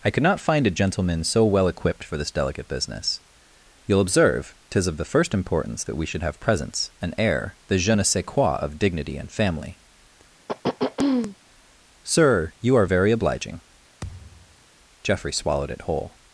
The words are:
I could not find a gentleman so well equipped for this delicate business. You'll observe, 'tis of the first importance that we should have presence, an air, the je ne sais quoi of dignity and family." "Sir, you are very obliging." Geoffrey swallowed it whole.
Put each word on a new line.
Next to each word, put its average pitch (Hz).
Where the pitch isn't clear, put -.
I 107
could 131
not 175
find 151
a 101
gentleman 90
so 113
well 98
equipped 85
for -
this 73
delicate -
business. -
You'll 98
observe, 92
'tis 92
of 82
the 78
first 165
importance 85
that 58
we 80
should 80
have 76
presence, -
an 87
air, 95
the 98
je 92
ne 101
sais 90
quoi 104
of 76
dignity 78
and -
family." 92
"Sir, 113
you 127
are 104
very 92
obliging." 80
Geoffrey 80
swallowed 71
it -
whole. -